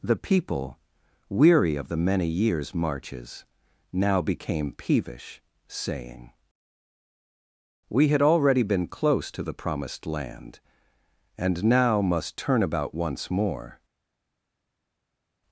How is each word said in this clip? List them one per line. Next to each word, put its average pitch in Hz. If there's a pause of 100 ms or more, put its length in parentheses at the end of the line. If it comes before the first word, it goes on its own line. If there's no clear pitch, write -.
The 107
people, 69 (500)
weary 110
of 69
the 82
many 92
years' 82
marches, 69 (480)
now 98
became 80
peevish, - (260)
saying: 62 (1500)
"We 143
had 143
already 143
been 92
close 135
to -
the 76
promised 71
land, 60 (760)
and 90
now 120
must 87
turn 123
about 78
once 78
more! 80 (1700)